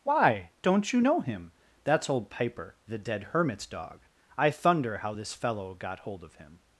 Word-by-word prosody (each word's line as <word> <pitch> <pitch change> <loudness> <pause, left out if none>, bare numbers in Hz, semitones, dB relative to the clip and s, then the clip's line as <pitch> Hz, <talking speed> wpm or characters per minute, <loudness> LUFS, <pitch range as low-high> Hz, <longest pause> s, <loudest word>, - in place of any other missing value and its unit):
"Why, 275 - +4
don't 200 +4 +3
you 250 - +4
know 280 +7 +5
him? 95 -10 -8 0.3
That's 150 +1 +2
old 125 -8 -1
Piper, 120 0 -5
the 115 +2 -7
dead 105 -1 -5
hermit's 135 - 0
dog. - - -12 0.4
I 150 0 +5
thunder 150 - +2
how 105 +1 -5
this 105 0 -8
fellow 100 -6 -4
got 95 +1 -9
hold 100 -5 -11
of 80 - -20
him." 80 +2 -22
115 Hz, 185 wpm, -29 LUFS, 100-155 Hz, 0.4 s, know